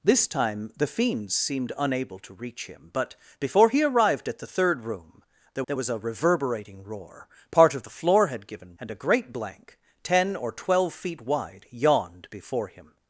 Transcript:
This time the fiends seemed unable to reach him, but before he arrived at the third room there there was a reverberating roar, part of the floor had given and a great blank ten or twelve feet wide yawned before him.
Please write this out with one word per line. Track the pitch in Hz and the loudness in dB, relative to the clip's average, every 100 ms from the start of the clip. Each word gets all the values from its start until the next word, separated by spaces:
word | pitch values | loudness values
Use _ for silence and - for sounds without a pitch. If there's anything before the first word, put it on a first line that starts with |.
This | 156 262 | 4 2
time | - 147 117 104 110 - | 0 -2 -2 -2 -10 -4
the | 139 | -4
fiends | - 247 127 101 | 0 -2 -2 -4
seemed | - - 135 123 127 | -4 -4 -4 -6 -4
unable | 143 131 131 95 | -2 -2 -6 -12
to | - | -18
reach | 92 120 - | -12 -12 -12
him, | - 76 80 | -14 -16 -8
but | 135 127 - _ _ | -4 -4 -8 _ _
before | 135 190 220 | 0 6 6
he | 262 | 6
arrived | 302 247 214 139 - | 2 4 2 2 -4
at | - | -8
the | - | -6
third | - 185 147 | 0 0 0
room | 113 98 80 - _ _ _ | -6 -10 -12 -20 _ _ _
there | - 131 | -8 -4
there | |
was | 139 120 | -4 -2
a | 113 | -4
reverberating | 113 110 165 175 135 113 104 98 | -4 0 2 2 0 -4 -8 -16
roar, | 98 104 87 120 - _ _ | -12 -12 -12 -20 -20 _ _
part | - 165 | 6 6
of | 139 | 4
the | - | -10
floor | - 165 202 185 | -2 2 4 4
had | 117 98 | -2 -10
given | 101 90 87 | -16 -16 -16
and | 117 | -12
a | |
great | 104 139 247 127 | -8 0 0 0
blank | 117 104 - - _ _ _ | -8 -8 -10 -20 _ _ _
ten | - 180 190 | 2 2 2
or | 185 113 | -2 -6
twelve | - - 185 180 | -6 0 2 2
feet | - 180 165 | -4 -10 -8
wide | 113 143 101 98 _ | -4 -2 -4 -14 _
yawned | 120 147 135 87 87 - | 0 4 4 0 -14 -16
before | 101 - 127 101 | -16 -6 -6 -6
him. | - 78 _ | -12 -20 _